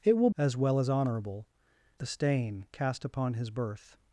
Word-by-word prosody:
It 220 +2 +7
will 245 +1 +7
as 145 -5 +2
well 135 +1 +3
as 135 0 +1
honorable, 110 -6 -1 0.5
the 130 - -8
stain 125 -9 -1
cast 130 0 -3
upon 130 -3 -2
his 115 -1 -4
birth. 110 -3 -7
130 Hz, 175 wpm, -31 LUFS, 115-135 Hz, 0.5 s, It